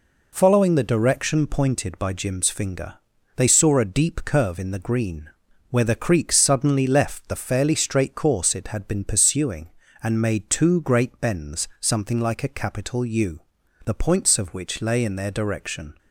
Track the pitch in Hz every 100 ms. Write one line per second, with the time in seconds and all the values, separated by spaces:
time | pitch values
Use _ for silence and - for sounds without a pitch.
0 | _ _ _ - 185 202 190 160 113 113
1 | 120 135 - 156 147 - 139 120 92 -
2 | 95 92 101 92 - - 101 90 - -
3 | _ _ _ - 127 - 160 139 101 135
4 | 165 - - 147 104 85 95 98 - 123
5 | 104 78 76 _ _ _ _ 123 113 113
6 | - 175 - - - 135 143 139 131 139
7 | - - - 98 - 127 147 156 - 135
8 | 135 - 156 107 82 95 - 110 98 101
9 | 98 107 - 139 147 82 82 - _ _
10 | 117 113 113 107 - - 165 180 147 120
11 | 123 _ 120 92 73 78 - - - 113
12 | 98 120 117 113 139 - 107 - - 123
13 | 123 110 98 80 _ _ _ _ - -
14 | - 185 - - 95 92 87 - 110 120
15 | 113 95 101 98 104 85 - - 76 -
16 | _